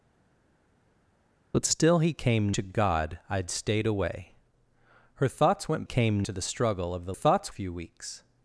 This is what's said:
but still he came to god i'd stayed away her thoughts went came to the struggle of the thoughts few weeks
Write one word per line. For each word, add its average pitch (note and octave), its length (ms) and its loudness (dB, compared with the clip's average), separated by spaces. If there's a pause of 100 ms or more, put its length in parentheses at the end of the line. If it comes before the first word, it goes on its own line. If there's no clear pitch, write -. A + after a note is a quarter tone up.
(1600)
but C3 80 2
still E3 360 4
he C#3 120 2
came A2 400 2
to G2 140 -2
god E2+ 560 0 (100)
i'd F#2+ 220 -2
stayed G#2+ 340 -2
away G2 480 -2 (880)
her C3+ 60 2
thoughts E3+ 400 2
went D#3 160 -2
came G#2+ 420 2
to F#2+ 100 -4
the F2+ 80 -6
struggle F#2 520 -2
of F2+ 120 -8
the F#2 80 -8
thoughts D#3+ 400 0
few F#2 240 -8
weeks - 480 -12 (220)